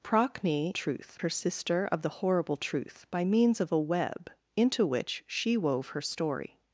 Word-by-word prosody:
Procne 185 - +2
truth - - -5
her 170 - -1
sister 180 +2 0
of 165 - -1
the 165 - -1
horrible 170 -3 0
truth - - -5
by 175 -1 0
means 225 +3 +5
of 180 - -1
a 160 - +4
web 175 +2 -2 0.3
into 245 +4 +5
which - - -2
she 230 -1 +1
wove 135 - 0
her 145 - -5
story. 150 -2 -3
175 Hz, 170 wpm, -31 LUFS, 155-205 Hz, 0.3 s, means